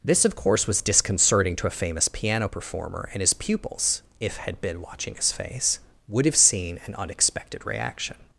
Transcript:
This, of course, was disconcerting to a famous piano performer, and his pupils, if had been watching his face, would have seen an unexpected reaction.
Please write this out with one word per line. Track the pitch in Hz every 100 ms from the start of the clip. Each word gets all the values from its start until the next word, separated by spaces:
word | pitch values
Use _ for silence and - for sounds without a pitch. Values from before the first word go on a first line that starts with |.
This, | - 180
of | 220
course, | - - 107
was | - 104
disconcerting | - - - 95 - 104 92 87
to | -
a |
famous | - 87 82 -
piano | - 107 110 104
performer, | - - 85 80 87 -
and | 98
his | 92
pupils, | - - 214 - - - - _ _
if | 107 -
had | - 92
been | 95 82
watching | 87 - - -
his | -
face, | - - 127 - - - _ -
would | 107 151
have | 151
seen | - 101 87 85 -
an | 95
unexpected | 95 - - - - - -
reaction. | 104 58 - - - -